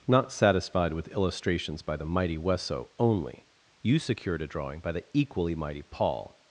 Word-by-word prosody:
Not 130 +1 +6
satisfied 95 -5 +4
with 80 0 -6
illustrations 90 -4 -1
by 75 - -3
the 80 +1 -7
mighty 85 0 0
Wesso 90 -7 -1
only, 110 -8 +1 0.4
you 130 +9 +5
secured 100 - -2
a 80 - -4
drawing 70 +1 -6
by 85 0 -3
the 85 +1 -6
equally 125 -13 +1
mighty 75 -3 -6
Paul! - - -2
90 Hz, 165 wpm, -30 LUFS, 80-100 Hz, 0.4 s, Not